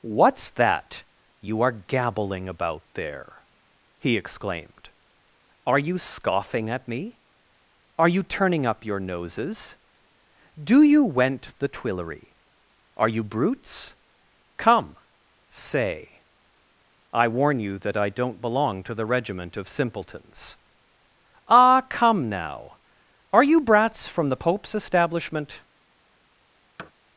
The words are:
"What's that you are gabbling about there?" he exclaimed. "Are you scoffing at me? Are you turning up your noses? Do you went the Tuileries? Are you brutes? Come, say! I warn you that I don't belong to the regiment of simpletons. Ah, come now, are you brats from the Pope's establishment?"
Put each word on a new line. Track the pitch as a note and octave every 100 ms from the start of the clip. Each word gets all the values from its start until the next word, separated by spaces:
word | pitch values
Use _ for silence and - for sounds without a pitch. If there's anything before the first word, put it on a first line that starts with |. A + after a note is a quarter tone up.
"What's | A2+ A2 G#3+ - -
that | - A#2 E2+ - - - _ _ _
you | G2+ A2
are | B2
gabbling | A2+ F2+ C3 B2 G#2+ G2 F#2+ F#2
about | E2+ E2+ D#2 _
there?" | - D#2+ C#2 - - _ _ _ _ _ _
he | C#3+
exclaimed. | A2 - - G#2 E2+ D2+ _ - _ _ _ _ _ _ _ -
"Are | C#3
you | D3 F3+
scoffing | - - - F#2+ G2+ A#2+ A2
at | B2+ -
me? | A#2 G#3 - _ _ _ _ _ _ _ -
Are | E3+
you | F3+
turning | - - F#3+ E3
up | B2 G#2+
your | G#2+ G2+
noses? | F#2 F2 F2 G2+ C#3+ A3 - - _ _ _ _ _ _ _ -
Do | D3 C4
you | D4 D4+
went | B3 B2+ B2+ C3+ - -
the | C#3
Tuileries? | - A#2 F#2 E2 D2+ - _ _ _ _ _ _
Are | - A2
you | A2
brutes? | G#2 A2 E3 C4 - - - - _ _ _ _ _ -
Come, | A3 A#3 E2+ - _ _ _ _ _
say! | - - C#3+ G#2+ D#2 - _ _ _ _ _ _ _ _ _ _
I | A#2 A#2+
warn | A#2+ C#3+ C3+
you | G2+ G2
that | G#2 G#2
I | G#2
don't | G2+ B2 F#2+
belong | A#2+ B2 C#3+ F#2+
to | F#2
the | A2
regiment | A2 B2+ A2 F#2 F2 G2+
of | F#2+
simpletons. | - B2 G#2 E2+ D#2+ - - - - _ _ _ _ _ _ _ _ -
Ah, | A#3+ B3+ C4 B3+
come | - A#3 G#3+ A#2
now, | G2 D#2+ C#2 - - _ _ _ _ _
are | G3+
you | C#4+ E4
brats | A#3+ G#3 A3 - -
from | - D3
the |
Pope's | B2+ E3+ F#3 -
establishment?" | G#3+ - F3+ E3+ E3 - D#3 D3 - _ _ _ _ _ _ _ _ _ _ _ - - _ _